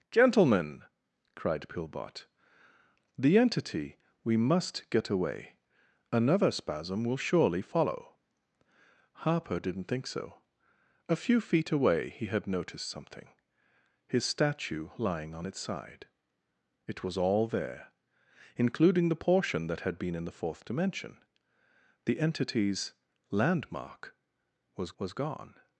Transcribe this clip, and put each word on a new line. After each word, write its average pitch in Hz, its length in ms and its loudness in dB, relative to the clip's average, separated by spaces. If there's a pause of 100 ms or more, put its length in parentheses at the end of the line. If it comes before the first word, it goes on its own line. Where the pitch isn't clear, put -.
(100)
"Gentlemen," 131 720 6 (500)
cried 78 340 -2
Pillbot. 73 560 -10 (920)
"The 143 180 6
entity 110 600 0 (260)
we 113 120 2
must 135 540 0
get 113 220 0
away. 78 460 -4 (540)
Another 143 380 4
spasm 92 540 -4
will 120 140 -2
surely 107 440 2
follow" - 560 -4 (960)
Harper 160 460 -2
didn't 92 240 -4
think 127 240 -4
so. - 340 -10 (680)
A 170 80 2
few 233 240 2
feet 165 320 0
away 90 380 2
he - 160 -6
had 98 220 -2
noticed 90 420 -6
something - 400 -16 (800)
his 123 180 0
statue 85 720 -2
lying 80 380 -2
on 85 120 -8
its 98 140 -10
side. 65 480 -10 (800)
It - 160 -10
was 92 140 -4
all 98 280 2
there, 76 460 -6 (640)
including 170 540 2
the 160 120 -2
portion 180 460 0
that 82 140 -6
had 87 160 -4
been 87 180 -4
in 85 80 -6
the 87 140 -10
fourth 80 260 -6
dimension. - 600 -6 (840)
The - 140 0
Entity's 123 720 -2 (360)
"landmark" 104 840 -2 (600)
was 90 220 -6
was 92 140 -6
gone. - 480 -8 (200)